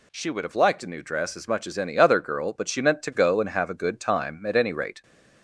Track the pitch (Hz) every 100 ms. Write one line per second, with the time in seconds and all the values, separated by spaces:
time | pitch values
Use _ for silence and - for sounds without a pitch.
0 | _ - 170 110 82 110 190 - 101 82
1 | 71 80 87 85 95 110 90 92 90 80
2 | 160 104 - 71 85 - 101 - 139 151
3 | - 123 87 101 98 95 85 87 87 110
4 | - 95 69 80 104 113 113 76 55 -
5 | _ _ _ _